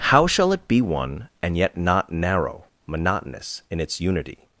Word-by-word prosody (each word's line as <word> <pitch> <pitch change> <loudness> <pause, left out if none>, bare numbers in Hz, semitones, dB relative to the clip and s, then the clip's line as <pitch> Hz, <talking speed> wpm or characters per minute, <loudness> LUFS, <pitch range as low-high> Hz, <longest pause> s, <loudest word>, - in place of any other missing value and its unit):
How 145 +6 +8
shall 185 +1 +4
it 195 - -2
be 120 +2 +5
one 70 - -4
and 85 0 -1
yet 90 +1 +1
not 90 +2 +2
narrow 90 +3 -1 0.2
monotonous 80 -3 -3
in 85 - -5
its 80 +2 -4
unity? 90 -2 -3
90 Hz, 170 wpm, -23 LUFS, 85-105 Hz, 0.2 s, How